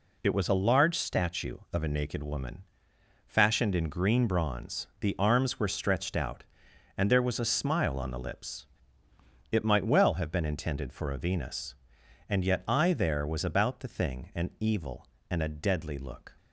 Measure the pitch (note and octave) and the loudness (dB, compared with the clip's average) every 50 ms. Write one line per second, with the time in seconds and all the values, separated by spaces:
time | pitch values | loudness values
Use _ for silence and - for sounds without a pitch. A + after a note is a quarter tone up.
0 | _ _ _ _ - G2+ F2+ G2 F2+ - G2 F#2+ F#2+ A2+ B2 C3+ D3+ E3+ E3 - | _ _ _ _ -2 0 0 2 2 2 2 2 4 4 6 6 4 4 2 -4
1 | - - - - F2+ E2+ - - - C2 A1 - - _ - E2 D#2 D2+ D2 D2 | -6 -2 0 0 0 0 -2 -4 -6 -6 -8 -8 -10 _ -2 -2 0 0 0 0
2 | D2 C#2+ - D2+ C#2+ D2 D2 C#2 C2 A#1+ - - - _ _ _ _ _ _ _ | -2 -2 -4 -6 -4 -4 -4 -4 -4 -6 -8 -12 -16 _ _ _ _ _ _ _
3 | _ _ _ _ _ _ - A2 G#2 G#2+ G#2+ - A#2+ G#2 F2+ F2 E2 D#2 D2 E2+ | _ _ _ _ _ _ 2 4 4 4 4 2 0 2 2 2 0 0 -2 0
4 | F2+ G2+ A#2 B2+ B2 G#2+ F#2 F2+ E2 C#2+ B1+ A#1 - - - - - _ _ _ | 2 2 4 2 2 2 2 0 0 0 -2 -6 -8 -10 -10 -10 -10 _ _ _
5 | - G2+ - - G2 G#2+ A#2 B2+ C3+ A#2+ - - G#2+ F#2+ - - - G2+ F#2+ E2+ | -2 -2 0 2 2 4 4 4 2 0 -2 -2 -2 -2 -2 -2 0 0 0 0
6 | - - - E2 C#2+ A#1 A#1 - - _ _ - - - - - - _ _ - | -2 -4 -4 -2 -2 -2 -6 -10 -16 _ _ -20 -20 -20 -20 -20 -20 _ _ 0
7 | G2 G2+ B2 B2+ B2 B2+ A#2 - A#2 - - - - C#3 D#3 E3+ C#3 E2 C2+ C2+ | 2 4 4 4 4 2 -2 -2 -2 -2 -2 -2 -2 -2 0 0 0 0 0 -2
8 | C2 C2 B1 B1 B1 B1 - - - - - - - _ _ _ _ _ _ _ | -4 -4 -4 -6 -6 -8 -8 -10 -12 -12 -12 -14 -16 _ _ _ _ _ _ _
9 | _ _ _ - _ - _ - _ _ - A2 - A2 G#2 G#2 E2+ A2 C3+ F3+ | _ _ _ -20 _ -20 _ -20 _ _ 0 2 4 4 2 4 4 4 4 4
10 | G3+ A#2+ D#2 F2 E2+ D#2 - F2 D#2+ D#2 D2+ - - E2 D2 C#2+ D2 B1+ - - | 4 4 2 0 -2 0 0 0 0 0 -2 -2 -2 -4 -2 -2 -4 -6 -4 -4
11 | D#2 C#2+ C#2 C2 D#2 F2 F#2+ F2 C2 - - - - - - _ _ _ - _ | -4 -4 -4 -2 -2 0 0 0 -2 -4 -8 -10 -10 -12 -14 _ _ _ -20 _
12 | _ - - _ - - G#2 F#2+ F2+ F#2+ F2+ E2+ - - A#2 C#3 D#3+ F#3 E3+ A#2 | _ -20 -20 _ -4 -2 0 0 2 2 0 0 0 0 2 2 2 2 2 2
13 | G2 D#2+ D2+ D2 D2 D2 D#2+ D2 - E2+ D#2+ G2 G#2+ B2 - _ - B2 - - | 2 0 2 0 0 -2 -2 -2 -2 0 2 2 2 2 -2 _ -12 -10 -4 -2
14 | F#2 C#2+ B1+ C2 D2+ - - - A2+ A2+ - _ A2 A2 A2 G2 D#2 C2+ A#1+ B1 | -2 -2 -2 -6 -10 -6 -4 -2 -2 -2 -2 _ 0 0 0 0 -2 -6 -8 -10
15 | - _ _ _ _ _ F#2 E2+ D#2+ D#2 D2+ D2 - G2+ F#2 E2+ - D2+ D2 C#2 | -14 _ _ _ _ _ -2 -2 0 -2 -4 -2 0 0 0 0 -2 -6 -6 -6
16 | C2+ C2 - - - - - - _ _ | -6 -8 -10 -12 -16 -20 -20 -20 _ _